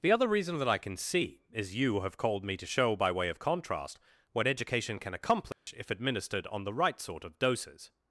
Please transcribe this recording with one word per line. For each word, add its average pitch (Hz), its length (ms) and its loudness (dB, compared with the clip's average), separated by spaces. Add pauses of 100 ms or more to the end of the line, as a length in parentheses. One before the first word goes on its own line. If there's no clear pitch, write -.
The 170 100 4
other 233 160 6
reason 190 300 0
that 135 100 2
I 107 120 4
can 95 180 -6
see - 440 -2 (100)
is 98 240 -4
you 117 260 2
have 95 160 -4
called 104 260 0
me 98 140 -2
to 90 80 -12
show 117 300 2
by 95 160 4
way 90 180 2
of 82 80 -4
contrast 120 640 -4 (340)
what 113 140 2
education 120 500 0
can 95 160 -8
accomplish - 640 -2
if 110 140 -10
administered 110 560 -2
on 101 160 -6
the 101 100 -4
right 160 260 0
sort - 240 -10
of 85 140 -14
doses. 123 540 -2 (180)